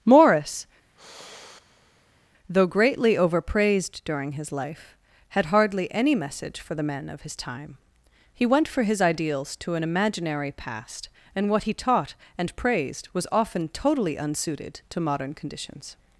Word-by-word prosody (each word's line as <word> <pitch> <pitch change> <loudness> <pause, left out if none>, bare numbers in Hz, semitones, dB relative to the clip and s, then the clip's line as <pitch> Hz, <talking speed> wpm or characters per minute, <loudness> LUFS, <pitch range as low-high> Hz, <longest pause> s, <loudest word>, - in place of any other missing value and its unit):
Morris, 260 - +8 1.8
though 190 +1 +6
greatly 220 +4 +4
overpraised 180 +2 +2
during 145 -2 -4
his 150 +1 -8
life, 145 +2 -8 0.4
had 200 0 +1
hardly 205 -3 +3
any 265 +8 +4
message 140 - -5
for 170 - -8
the 155 - -4
men 145 -2 -5
of - - -13
his 155 - -10
time. 140 +3 -10 0.6
He 245 - +1
went 280 +6 +4
for 260 - 0
his 215 -2 +1
ideals 155 -5 0
to 175 - -5
an 165 -1 -1
imaginary 165 -5 -1
past 110 -4 -10 0.3
and 200 +1 0
what 215 -1 +2
he 215 - -1
taught 230 - +1 0.2
and 175 -1 -4
praised 245 -2 -1
was 180 -2 -2
often 200 -6 0
totally 235 - 0
unsuited 150 0 -5
to 180 - -4
modern 140 -2 -3
conditions. 150 - -11
175 Hz, 145 wpm, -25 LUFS, 150-215 Hz, 1.8 s, Morris